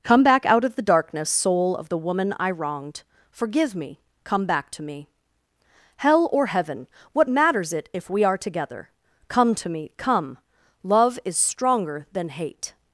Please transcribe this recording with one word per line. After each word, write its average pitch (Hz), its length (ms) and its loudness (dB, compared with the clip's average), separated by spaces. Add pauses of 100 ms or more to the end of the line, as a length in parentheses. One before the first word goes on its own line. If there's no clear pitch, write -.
Come 269 200 6
back 269 220 4
out 226 180 4
of 254 120 -4
the 269 60 -4
darkness, 165 480 0
soul 180 460 0
of 165 140 -12
the 175 80 -2
woman 180 420 -2
I 185 100 -2
wronged! 147 540 -8 (280)
Forgive 240 440 -2
me! 160 240 -10 (240)
Come 196 220 -2
back 165 260 -2
to - 120 -14
me! 147 240 -12 (880)
Hell 311 340 4
or 277 160 2
Heaven, 151 400 -4 (260)
what 302 160 2
matters 254 460 2
it 151 180 -6
if - 180 -8
we 202 140 2
are 190 140 2
together! 151 520 -8 (380)
Come 233 280 4
to - 120 -8
me, 160 300 -8
come! 160 400 -2 (460)
Love 226 420 2
is - 120 -4
stronger 180 760 -2
than 175 160 -6
Hate!" 151 440 -10 (200)